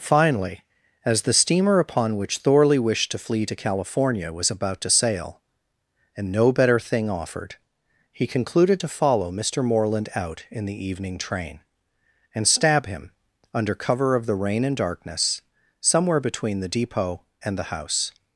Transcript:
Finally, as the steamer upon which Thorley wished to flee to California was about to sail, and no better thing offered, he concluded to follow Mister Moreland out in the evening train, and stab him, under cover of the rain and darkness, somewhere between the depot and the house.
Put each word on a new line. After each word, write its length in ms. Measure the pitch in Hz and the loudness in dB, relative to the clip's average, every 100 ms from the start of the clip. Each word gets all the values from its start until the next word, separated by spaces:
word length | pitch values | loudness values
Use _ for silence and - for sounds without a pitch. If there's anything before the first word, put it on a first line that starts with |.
Finally, 600 | - 151 160 117 92 90 _ _ _ _ | 4 4 6 2 -4 -8 _ _ _ _
as 160 | 123 113 | 0 0
the 120 | - | 2
steamer 440 | 117 - 175 202 190 | 2 4 2 4 2
upon 400 | 156 - 113 107 | 2 0 0 -2
which 220 | 98 - | -4 -2
Thorley 400 | 139 143 147 143 | 4 6 6 4
wished 320 | 113 104 - | 2 0 -2
to 80 | 107 | -6
flee 260 | - 110 | -2 -2
to 200 | 107 110 | -2 -4
California 680 | 110 98 90 - 135 110 82 | -2 -2 -2 0 0 0 -4
was 180 | 82 90 | -4 -4
about 300 | 98 98 95 | -2 -4 -4
to 100 | - | 0
sail, 520 | - 120 95 76 - _ _ _ _ _ _ _ - | 2 2 -2 -6 -14 _ _ _ _ _ _ _ -8
and 140 | 98 | -2
no 220 | 98 123 | 4 4
better 260 | 131 127 120 | 4 4 2
thing 320 | - 120 107 | 0 -4 -2
offered, 460 | 90 76 87 85 - _ _ _ _ _ | -4 -6 -10 -12 -16 _ _ _ _ _
he 120 | - | -6
concluded 560 | 127 131 117 170 180 190 | -2 -2 0 2 4 2
to 180 | 156 - | -2 0
follow 340 | 147 117 87 | 2 2 0
Mister 320 | 92 - - | -4 -4 -2
Moreland 480 | 123 113 107 107 107 | 2 2 2 -2 -2
out 300 | - 87 - - | -6 -6 -10 -12
in 160 | 120 101 | -8 -8
the 180 | 101 | -6
evening 320 | 95 92 95 90 | -6 -6 -6 -8
train, 440 | - 95 80 73 _ _ _ _ _ _ _ | -6 -6 -6 -12 _ _ _ _ _ _ _
and 120 | 110 107 | -2 0
stab 380 | - 160 151 | 4 4 4
him, 260 | 113 85 - _ _ _ _ | 0 -10 -12 _ _ _ _
under 200 | 117 104 | -4 -2
cover 400 | 98 - 127 135 | -2 0 2 2
of 120 | 127 113 | 2 0
the 80 | |
rain 300 | 98 101 107 | -2 0 0
and 120 | 135 135 | -2 -2
darkness, 640 | 92 87 82 82 - - _ _ _ _ | -4 -4 -10 -4 -4 -4 _ _ _ _
somewhere 400 | - 165 180 156 | 2 2 2 2
between 400 | 123 - 113 98 | 0 -4 -4 -2
the 80 | 92 | -2
depot 540 | 117 117 - 92 87 _ _ | -2 -2 -2 -2 -6 _ _
and 140 | 107 98 | -6 -6
the 160 | 92 | -6
house. 400 | 78 76 - - _ _ | -8 -6 -4 -6 _ _